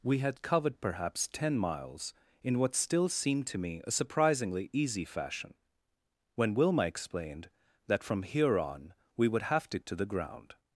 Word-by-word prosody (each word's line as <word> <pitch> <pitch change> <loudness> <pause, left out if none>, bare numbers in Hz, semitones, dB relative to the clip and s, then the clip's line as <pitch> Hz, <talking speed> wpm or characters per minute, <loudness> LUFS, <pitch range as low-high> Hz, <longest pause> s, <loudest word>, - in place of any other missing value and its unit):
We 135 +2 +3
had 135 0 -2
covered 155 -5 +1
perhaps 85 -4 -1
ten 155 -3 -1
miles, 80 - -4 0.3
in 125 -1 +1
what 130 0 +2
still 175 +2 +4
seemed 140 -5 +1
to - - -3
me 85 -2 -5
a 120 - -7
surprisingly 120 - +2
easy 130 - 0
fashion, - - -6 0.8
when 115 -3 +2
Wilma 160 +4 +5
explained, 80 -2 -7 0.4
that - - +2
from 100 -4 -2
here 150 +8 +3
on 70 +5 -5 0.2
we 115 0 +5
would 115 -1 0
have 155 +6 +1
to - - -3
to - - -6
the 100 - -1
ground. 95 -6 -7
115 Hz, 165 wpm, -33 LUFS, 90-145 Hz, 0.8 s, Wilma